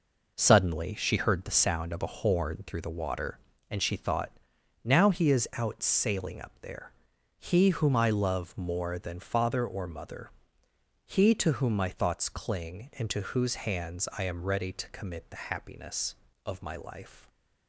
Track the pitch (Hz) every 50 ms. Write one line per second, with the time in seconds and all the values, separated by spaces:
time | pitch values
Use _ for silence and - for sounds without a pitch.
0 | _ _ _ _ _ _ _ - - - 117 101 92 87 80 80 82 85 104 -
1 | - - 104 95 - - 98 87 - - - - - 98 87 80 85 85 85 87
2 | - - - - - 110 92 85 78 78 82 - 95 - - 85 80 87 82 85
3 | 80 71 62 - 73 - - - _ _ _ _ _ _ 104 101 - - 107 92
4 | - - 80 82 87 - - - _ _ _ _ _ _ _ _ _ 113 131 156
5 | 196 208 175 - 170 147 139 123 117 - - - 117 110 - - - - - -
6 | - 117 101 95 92 90 87 80 - - _ _ - - - - - - _ _
7 | _ _ _ _ _ _ _ _ - - - 175 196 196 170 - 156 147 131 120
8 | 117 113 107 104 101 95 92 92 87 - - - 92 87 87 90 87 87 87 90
9 | - 87 87 90 - - - 117 117 120 135 127 120 101 - 98 90 87 82 78
10 | 82 - - - - - - - _ _ _ _ _ _ _ _ _ _ _ _
11 | _ _ - - 196 220 226 226 - 165 135 - 135 120 107 98 95 90 - -
12 | 104 90 85 - - - _ - - - 104 87 82 82 87 95 123 143 - -
13 | 117 107 - 104 98 - - 127 123 120 - - - 110 98 87 85 82 87 87
14 | - - - - 95 92 87 87 85 95 98 98 92 92 92 - - - - -
15 | 110 95 85 82 - - - - - - - - - - 85 82 73 - - -
16 | - - - _ _ _ _ _ _ - 95 92 87 78 80 76 - - - 87
17 | 95 - - - - - _ _ _ _ _ _ _